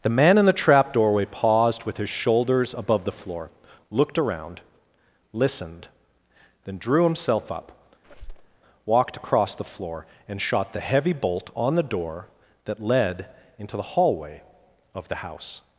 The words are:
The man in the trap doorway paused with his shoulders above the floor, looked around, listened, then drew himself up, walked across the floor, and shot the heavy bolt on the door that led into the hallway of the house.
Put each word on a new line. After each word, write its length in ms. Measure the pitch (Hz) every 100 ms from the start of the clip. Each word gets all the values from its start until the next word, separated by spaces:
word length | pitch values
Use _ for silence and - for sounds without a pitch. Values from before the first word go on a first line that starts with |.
The 80 | 113
man 300 | 117 156 208
in 60 |
the 80 | 196
trap 400 | - - 139 135
doorway 320 | 120 107 104
paused 580 | 98 - 113 110 117 113
with 140 | - -
his 120 | 104
shoulders 640 | - 123 113 123 127 127
above 280 | - 113 107
the 80 | 98
floor, 400 | - 95 85 78 _ - - _
looked 260 | 110 147 170
around, 440 | 131 85 78 87 - _ _ _ _ _ _
listened, 560 | 113 131 - 85 85 - _ _ _ _ _ _ _
then 140 | - 95
drew 260 | 113 151
himself 480 | 170 165 - 107 -
up, 220 | 82 - - _ _ _ - - - - _ _ _ -
walked 280 | 117 127
across 400 | - - 123 101
the 80 | -
floor, 440 | 98 - 87 80 - - -
and 140 | 98
shot 320 | - 110 98
the 80 | 90
heavy 320 | 90 135 151
bolt 380 | 151 95 90 -
on 200 | - 120
the 80 | 170
door 460 | 143 95 82 82 98 _ _ _
that 160 | - 107
led 460 | 107 127 98 90 92 - _ -
into 180 | 104 101
the 160 | -
hallway 480 | - 175 87 76 78 - _ _ _ _
of 120 | 95 -
the 100 | 90
house. 440 | 90 76 - - _